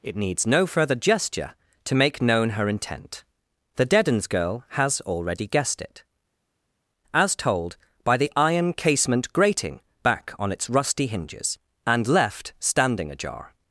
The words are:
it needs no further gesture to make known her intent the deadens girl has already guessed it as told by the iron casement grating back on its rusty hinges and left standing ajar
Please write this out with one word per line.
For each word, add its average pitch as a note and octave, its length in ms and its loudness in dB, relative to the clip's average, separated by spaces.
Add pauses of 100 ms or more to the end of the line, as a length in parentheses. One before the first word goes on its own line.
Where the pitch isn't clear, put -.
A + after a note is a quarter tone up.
it F#2+ 140 -8
needs G2 320 -2
no D#3 180 4
further D#3 300 0
gesture D3 580 -2 (320)
to - 100 -2
make C#3 260 2
known A2+ 300 4
her G#2 160 0
intent - 560 -6 (520)
the C3 100 2
deadens D3+ 420 2
girl F#2 420 -2
has C#3 320 -2
already F2 460 -4
guessed - 340 -2
it - 220 -16 (1120)
as F#3 200 2
told F2 420 -2 (280)
by B2 120 4
the C#3+ 200 0
iron E3 360 2
casement B2+ 600 0
grating E3 480 0 (220)
back - 360 0
on G2 140 0
its - 160 -6
rusty C3+ 380 0
hinges F#2 520 -6 (260)
and A#2 220 2
left C#3 520 0
standing A2+ 520 0
ajar - 420 -10 (180)